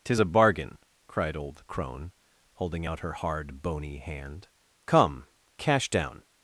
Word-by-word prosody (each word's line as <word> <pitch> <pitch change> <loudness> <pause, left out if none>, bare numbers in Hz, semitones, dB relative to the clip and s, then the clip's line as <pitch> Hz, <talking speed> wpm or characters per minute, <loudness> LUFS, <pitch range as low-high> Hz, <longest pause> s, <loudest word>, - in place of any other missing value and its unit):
"'Tis 120 -3 +3
a 110 - +7
bargain," 110 +4 +5 0.3
cried 80 +1 -2
old 70 -2 -10
crone, 70 +8 -8 0.4
holding 85 -2 -5
out 80 -1 -5
her - - -6
hard, 75 -4 -5
bony 75 -4 -5
hand. 70 +5 -11 0.4
"Come, 65 -4 +5 0.3
cash - - +3
down!" - - -2
75 Hz, 140 wpm, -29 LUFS, 70-85 Hz, 0.4 s, a